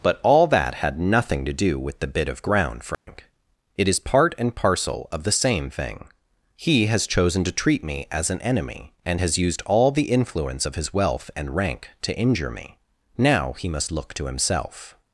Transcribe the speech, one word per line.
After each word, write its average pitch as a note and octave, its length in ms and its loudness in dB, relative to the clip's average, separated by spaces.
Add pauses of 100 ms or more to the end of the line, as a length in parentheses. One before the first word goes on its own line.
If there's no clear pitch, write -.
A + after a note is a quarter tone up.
"But F2+ 200 4
all D3+ 240 6
that E2 280 2
had D2 240 -2
nothing F2+ 460 2
to C#2+ 80 -2
do D2+ 260 0
with C2+ 200 -8
the D2+ 80 -2
bit D2 200 -2
of C2 140 -8
ground, D#2+ 420 0
Frank." - 420 -14 (520)
"It G2 100 2
is F#2+ 120 2
part D#3 380 2
and A#2+ 180 -2
parcel F2 560 0
of D2+ 120 -8
the E2+ 80 0
same F#2 380 0
thing. - 380 -8 (480)
He A#2+ 320 2
has A2 200 0
chosen F2+ 360 2
to F2+ 80 0
treat - 320 0
me C#2+ 280 -8
as D#2+ 180 -2
an F#2 120 -4
enemy, G2+ 520 -4 (120)
and F2 160 0
has F2+ 200 0
used F2 260 0
all A#2+ 260 4
the C#3+ 200 0
influence D#2+ 560 -2
of C#2+ 100 -6
his D#2 180 -4
wealth F2+ 420 0
and C#2+ 200 -6
rank F2+ 340 -4 (140)
to - 140 -4
injure F#2 340 2
me. - 280 -14 (380)
Now A2+ 360 2
he - 160 -6
must D2+ 220 -4
look D#2 240 -6
to C#2+ 120 -6
himself. - 720 -4 (160)